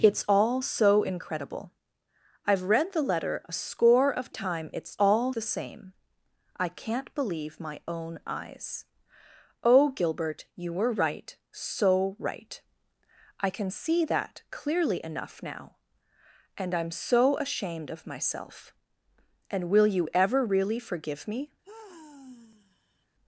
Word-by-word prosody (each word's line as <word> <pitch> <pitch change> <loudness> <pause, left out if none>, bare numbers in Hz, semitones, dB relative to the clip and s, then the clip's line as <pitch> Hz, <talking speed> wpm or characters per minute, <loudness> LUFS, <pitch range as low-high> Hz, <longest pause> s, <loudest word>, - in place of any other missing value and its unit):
It's 210 -2 +6
all 215 +6 +4
so 210 -5 +5
incredible. 170 0 -6 0.7
I've 195 -2 +4
read 260 - +3
the 320 - +1
letter 280 - -1
a - - -11
score 250 +4 +5
of 255 - -5
time 170 -5 -4
it's - - -8
all 220 +6 +4
the 225 - -3
same 195 -3 -5 0.6
I 180 -2 0
can't 230 +9 -5
believe 165 - -4
my 155 -3 -7
own 165 -1 -6
eyes. - - -7 0.8
Oh, 265 +5 +8
Gilbert, 165 - -2
you 175 -1 -6
were 215 +8 +1
right 220 - -2
so 190 -2 +1
right. - - -7 0.8
I 195 - +1
can 190 0 -4
see 330 - +1
that - - -2
clearly 325 +3 0
enough - - -8
now - - -10 0.8
and 185 -2 -2
I'm 165 -1 -2
so 250 +9 +4
ashamed 190 - -4
of 160 0 -10
myself - - -4 0.8
and 185 -3 -2
will 210 +3 +7
you 180 -6 0
ever 235 +9 +4
really 195 +2 +1
forgive 155 -10 -6
me?" 255 +8 -5
200 Hz, 125 wpm, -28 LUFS, 175-245 Hz, 0.8 s, Oh